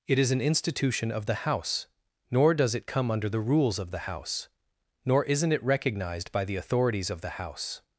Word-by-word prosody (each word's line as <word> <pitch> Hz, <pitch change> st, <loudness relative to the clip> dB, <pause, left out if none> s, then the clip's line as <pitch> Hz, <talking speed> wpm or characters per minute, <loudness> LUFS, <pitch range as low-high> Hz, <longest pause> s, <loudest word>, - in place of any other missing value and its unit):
It 135 Hz, -1 st, +4 dB
is 135 Hz, -1 st, +4 dB
an 130 Hz, -, +2 dB
institution 140 Hz, -6 st, +1 dB
of 110 Hz, -1 st, -5 dB
the -, -, -2 dB
House, -, -, -1 dB, 0.4 s
nor 145 Hz, +6 st, +6 dB
does 140 Hz, -7 st, +2 dB
it 120 Hz, -, -5 dB
come 130 Hz, -3 st, 0 dB
under 110 Hz, -1 st, -1 dB
the 110 Hz, +2 st, -1 dB
rules 125 Hz, -2 st, +2 dB
of 90 Hz, -3 st, -7 dB
the -, -, -5 dB
House, -, -, -5 dB, 0.6 s
nor 135 Hz, +2 st, +4 dB
isn't 150 Hz, +3 st, +2 dB
it 150 Hz, -, +1 dB
recognized 100 Hz, -11 st, -1 dB
by 100 Hz, -1 st, -1 dB
the 100 Hz, 0 st, -4 dB
authorities 105 Hz, -1 st, 0 dB
of 80 Hz, -, -6 dB
the -, -, -6 dB
House. -, -, -7 dB
125 Hz, 205 wpm, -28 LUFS, 105-135 Hz, 0.6 s, nor